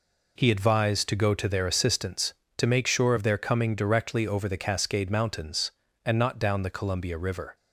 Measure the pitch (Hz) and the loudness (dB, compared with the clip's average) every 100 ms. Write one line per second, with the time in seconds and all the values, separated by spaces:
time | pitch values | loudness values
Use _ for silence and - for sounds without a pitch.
0 | _ _ _ - 123 101 110 110 104 101 | _ _ _ 2 2 4 4 4 2 0
1 | - 104 104 101 104 95 92 - 127 - | -2 2 2 2 0 -2 0 0 0 0
2 | 98 - - - _ - 117 123 123 - | -4 -4 -6 -6 _ -2 2 2 0 2
3 | 123 120 107 104 - 120 113 104 104 113 | 2 2 2 0 0 0 0 0 2 0
4 | - 120 107 101 101 95 - 95 - 104 | 0 -2 -2 -2 -2 -2 -2 -2 -2 -2
5 | 95 107 113 - 78 78 - _ _ _ | 0 0 -2 -4 -8 -6 -6 _ _ _
6 | - 113 123 117 104 101 95 - 101 92 | -2 2 0 0 0 0 -2 -4 -4 -2
7 | 90 82 92 92 71 - _ | -4 -4 -4 -6 -10 -16 _